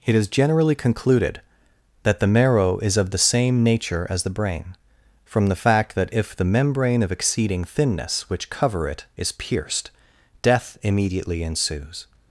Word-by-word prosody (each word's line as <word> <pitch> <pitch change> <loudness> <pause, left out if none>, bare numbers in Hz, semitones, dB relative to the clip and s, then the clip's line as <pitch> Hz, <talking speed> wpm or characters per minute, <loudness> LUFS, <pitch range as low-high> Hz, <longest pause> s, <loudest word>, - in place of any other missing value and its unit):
It 115 - +2
is 110 -2 +3
generally 155 +6 +3
concluded 125 0 +1 0.6
that 105 - +1
the 100 - +2
marrow 105 -4 +4
is 105 -2 0
of 95 -2 +1
the 95 - -3
same 120 +5 +4
nature 110 -7 0
as 90 -2 -1
the - - -4
brain, 95 -3 -6 0.5
from 105 -3 0
the 95 - +1
fact 110 +2 +2
that 95 -1 -1
if 110 -2 -3
the - - -2
membrane 125 +3 +2
of 95 - -4
exceeding 95 0 0
thinness 120 - -2
which - - -6
cover - - -2
it - - -9
is - - -2
pierced, - - -4 0.5
death 125 0 +2
immediately 95 -4 -2
ensues. 80 0 -4
105 Hz, 160 wpm, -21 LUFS, 90-120 Hz, 0.6 s, marrow